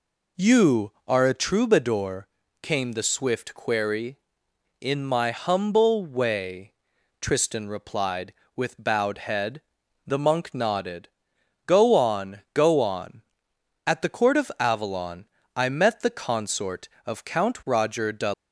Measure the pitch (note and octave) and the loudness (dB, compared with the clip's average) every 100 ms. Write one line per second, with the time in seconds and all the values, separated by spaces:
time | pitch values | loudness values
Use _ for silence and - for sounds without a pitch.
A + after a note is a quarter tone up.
0 | _ _ _ - G3+ B3+ F3 A#2 G#2 _ | _ _ _ 0 6 6 6 4 -2 _
1 | - B2+ C3 B2+ - G3 A#3+ F#3+ A#2+ G#2+ | 0 4 4 2 0 0 4 4 4 -2
2 | F#2+ F#2+ - _ _ _ - D3 B2 A2+ | -2 -8 -12 _ _ _ -4 -4 -2 -4
3 | - - C3 A#2 - - - A2+ G#2+ G#2+ | -4 -2 -2 -2 -4 -10 -2 -2 0 -4
4 | A#2+ C#3 _ _ _ _ _ _ B2+ C#3+ | -6 -14 _ _ _ _ _ _ -6 -4
5 | C#3 B2 A#2+ A#2 - F#3 G#3 G#3+ A3+ A3 | -2 0 0 -4 -2 0 2 4 4 2
6 | E3+ B2+ A#2+ G#2 F#2 F#2 G2 _ _ _ | -4 -2 0 0 -4 -12 -16 _ _ _
7 | _ _ - C3+ - A2+ G#2 G#2 - G#2+ | _ _ -2 -2 -2 -6 -8 -10 -8 -4
8 | G2 F#2 F#2 _ _ - B2 - A#2 G#2+ | -2 -4 -10 _ _ -8 -8 -4 0 0
9 | G2+ G2+ - G#2 G#2 C#3+ _ _ _ _ | 0 -4 -6 -4 -4 -8 _ _ _ _
10 | - C#3 D3 E3 - C3 A2+ G2+ F#2 F2 | -6 0 2 0 -4 -4 -2 -2 -4 -12
11 | - _ _ _ _ _ - F#3 A#3+ G3 | -16 _ _ _ _ _ 2 4 6 4
12 | A#2+ G#2 G2 G2+ _ - D#3 D3+ A2 F#2 | 2 -2 -6 -14 _ 2 4 4 2 -4
13 | F2+ A2+ _ _ _ _ _ _ - E3 | -10 -18 _ _ _ _ _ _ -2 -2
14 | E3+ - A#3+ D4 C4 - A#2+ A2 G#2 F#2 | -2 2 2 2 -2 -2 -2 0 -4 -6
15 | F2 F2 G2+ _ _ - B2+ C#3+ G3+ A#3 | -8 -12 -18 _ _ -4 -2 2 2 2
16 | A#3+ - - A2+ G#2 - G2 F#2 - _ | -6 -4 -4 -4 -4 -6 -6 -6 -12 _
17 | - A2 - E3 G#3 - - A#2 A2 A2 | -10 -10 -6 -2 -2 -4 -2 0 0 -2
18 | G#2+ G#2+ G#2+ G2+ _ | -6 -2 -4 -6 _